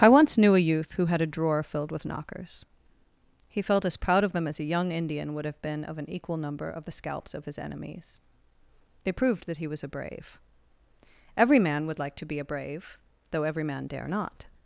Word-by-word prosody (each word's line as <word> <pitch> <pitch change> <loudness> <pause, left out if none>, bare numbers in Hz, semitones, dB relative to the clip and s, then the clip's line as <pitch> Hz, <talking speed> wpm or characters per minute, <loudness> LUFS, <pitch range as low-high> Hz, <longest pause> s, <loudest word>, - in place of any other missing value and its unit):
I 220 - +14
once 290 +4 +10
knew 210 -4 +9
a - - +8
youth 160 -2 +2
who 180 - +2
had 170 -1 +2
a 165 - +3
drawer 155 -1 +1
filled 150 0 -5
with - - -6
knockers. 175 +4 -9 0.9
He 205 - -1
felt 200 0 +2
as 180 - +2
proud 185 +2 +4
of 205 - +2
them 175 -3 -1
as 150 +1 -6
a - - -3
young 170 +3 0
Indian 155 -3 -3
would 150 0 -5
have 150 0 -7
been 150 0 -4
of 155 0 -9
an 145 - -8
equal 170 -2 -5
number 145 -1 -5
of 165 -1 -9
the - - -9
scalps - - -7
of - - -10
his 145 - -9
enemies. 70 -1 -10 0.9
They 190 - 0
proved 240 -1 +1
that 170 -2 -6
he 160 -1 -5
was 150 -1 -7
a - - -6
brave. - - -11 1.0
Every 255 +5 +8
man 150 -7 +2
would 160 -1 -5
like 140 -1 -5
to - - -8
be 150 -1 -5
a 145 - -6
brave, 145 +3 -8 0.3
though 160 -2 -1
every 155 +1 -1
man 140 - -4
dare - - -8
not. - - -5
160 Hz, 225 wpm, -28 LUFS, 150-180 Hz, 1.0 s, I